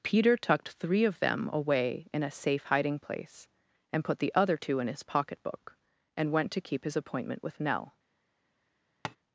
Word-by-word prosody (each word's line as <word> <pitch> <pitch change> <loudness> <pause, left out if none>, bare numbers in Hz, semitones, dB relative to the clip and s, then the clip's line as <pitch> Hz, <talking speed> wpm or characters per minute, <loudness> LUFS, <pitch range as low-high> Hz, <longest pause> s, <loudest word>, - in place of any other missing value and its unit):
Peter 225 +3 +6
tucked 150 -10 +2
three 190 +5 +1
of 210 -7 +2
them - - +1
away 145 0 +1
in 150 - 0
a 140 - -3
safe 145 -1 -1
hiding 145 +1 +2
place, - - -10 0.5
and 160 0 +1
put - - -1
the 145 - 0
other 185 -3 +5
two 140 -2 -1
in 125 - -1
his 140 - -7
pocketbook, 145 -1 -4 0.4
and 155 -1 0
went 155 0 +2
to 190 - -2
keep 140 -6 -5
his 155 0 -3
appointment 155 - -5
with - - -8
Nell. - - -1
150 Hz, 175 wpm, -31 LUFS, 145-170 Hz, 0.5 s, Peter